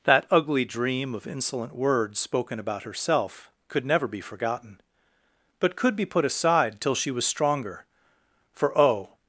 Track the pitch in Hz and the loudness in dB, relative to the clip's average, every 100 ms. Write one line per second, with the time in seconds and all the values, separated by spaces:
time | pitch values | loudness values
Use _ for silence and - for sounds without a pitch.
0 | - 139 - 175 147 139 120 117 123 131 | 6 4 6 2 4 -2 -2 -2 -2 -2
1 | 135 110 123 131 - 127 123 139 139 127 | -4 -8 -8 -8 -6 -6 -8 -4 0 2
2 | 107 104 - 127 120 113 104 101 110 98 | 0 -6 -4 -4 -4 -6 -6 -8 -10 -6
3 | - 151 95 - - _ _ 147 131 160 | 0 0 0 -10 -20 _ _ -4 0 0
4 | 127 104 - 104 117 120 110 98 _ _ | 0 -6 -10 -6 -4 -4 -10 -20 _ _
5 | _ _ _ _ _ _ 180 - 254 214 | _ _ _ _ _ _ -2 2 0 0
6 | 190 180 143 - 165 165 117 104 143 127 | 0 0 0 0 2 4 2 0 -2 0
7 | 143 123 - - 147 147 104 87 - _ | -2 -2 -2 0 0 0 -6 -12 -18 _
8 | _ _ _ _ _ - 143 - 143 107 | _ _ _ _ _ -2 2 6 6 4
9 | 92 _ | -6 _